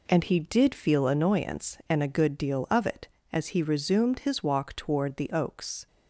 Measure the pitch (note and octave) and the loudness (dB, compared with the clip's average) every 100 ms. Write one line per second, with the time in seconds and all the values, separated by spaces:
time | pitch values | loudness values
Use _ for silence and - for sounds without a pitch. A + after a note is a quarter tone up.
0 | - F3+ - F3+ D#3 A3+ C4+ - - D3 | 4 2 4 0 2 4 4 2 0 2
1 | C3 C#3+ E3+ G3 - D2 - - - D#3 | 2 2 2 2 -2 -8 -10 -14 -2 0
2 | C#3+ C#3 D3+ C#3+ C#3 C3+ B2+ A3+ G3+ - | 0 2 0 0 -2 -2 0 0 0 -6
3 | - _ _ E3 - F3+ D3+ D3 C#3+ G3 | -18 _ _ -6 -2 -2 0 -2 0 2
4 | A#3+ B3+ C#4 C4+ D3 C#3 C3+ - - D3 | 2 0 -4 -2 -2 -2 -4 -10 -4 -2
5 | C#3 C#3 D3+ E3 C#3 - - - - _ | -2 -4 -4 -2 -4 -6 -14 -14 -16 _